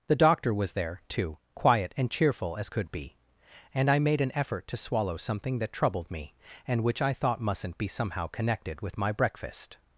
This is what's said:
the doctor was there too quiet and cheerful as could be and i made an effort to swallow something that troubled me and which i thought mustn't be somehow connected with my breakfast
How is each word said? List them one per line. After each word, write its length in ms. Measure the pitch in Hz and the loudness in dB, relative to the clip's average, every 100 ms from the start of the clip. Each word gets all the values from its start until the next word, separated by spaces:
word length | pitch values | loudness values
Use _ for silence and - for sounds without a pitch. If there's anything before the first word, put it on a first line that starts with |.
| - | 2
the 80 | |
doctor 380 | 143 156 170 123 | 6 6 6 2
was 200 | 104 98 | 0 0
there 280 | - 82 90 _ | -2 -4 -6 _
too 300 | - 85 78 _ | -2 -2 -4 _
quiet 380 | - 139 117 90 - | 2 4 4 2 -2
and 120 | 127 | -2
cheerful 480 | - 156 - 90 104 | 4 2 2 -4 -4
as 120 | 101 | -4
could 240 | - 92 | -4 -4
be 260 | 87 - _ _ _ _ - - | -6 -8 _ _ _ _ -20 -6
and 160 | 135 135 | 0 4
i 100 | 143 | 4
made 220 | 147 151 | 4 2
an 100 | 135 | 0
effort 320 | 147 143 95 - | -2 -4 -4 -6
to 80 | - | -6
swallow 400 | - 117 98 82 | -2 0 0 -2
something 420 | - 104 131 127 | -4 -4 -2 -4
that 140 | 110 | -4
troubled 380 | - 139 92 82 | 0 0 0 -6
me 240 | 82 73 _ - - - | -8 -10 _ -20 -14 -2
and 160 | 120 | 0
which 180 | 117 - | 2 0
i 120 | 139 | -2
thought 280 | 131 131 117 | 0 0 0
mustn't 360 | 110 95 90 - | -2 -2 -4 -4
be 100 | 101 | -4
somehow 400 | - 107 90 85 | -2 -2 -2 -6
connected 540 | - 113 110 - 78 | -2 0 0 -4 -6
with 160 | 95 - | -6 -2
my 140 | 101 | -2
breakfast 680 | 104 120 - - - - - _ | 0 -2 -2 -10 -8 -10 -14 _